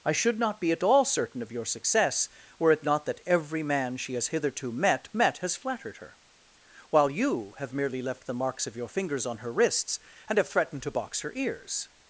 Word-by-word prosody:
I - - +2
should 230 +8 +2
not 215 -2 0
be 170 -2 +1
at 165 - -1
all 265 +7 +7
certain 255 -1 0
of 235 - -9
your 115 -2 -6
success - - +3 0.3
were 165 -1 +5
it 155 -1 +3
not 150 0 +1
that - - -5
every 160 -3 +1
man 140 -4 -1
she 130 0 -5
has 120 -1 0
hitherto 145 -5 -3
met 160 +12 +2
met 230 - +3
has 180 -1 -1
flattered 260 -2 -7
her, - - -18 0.7
while 150 -2 +5
you 140 - -2
have 135 -2 -8
merely 140 -2 -2
left 130 0 -6
the 130 - -5
marks 130 +1 -2
of 115 - -10
your 120 -1 -6
fingers 155 -11 -2
on 120 -2 -5
her 120 +1 -7
wrists 235 - +2 0.3
and - - +1
have - - +3
threatened - - 0
to - - -4
box - - -3
her - - -7
ears. 450 - -4
150 Hz, 220 wpm, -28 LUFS, 130-195 Hz, 0.7 s, all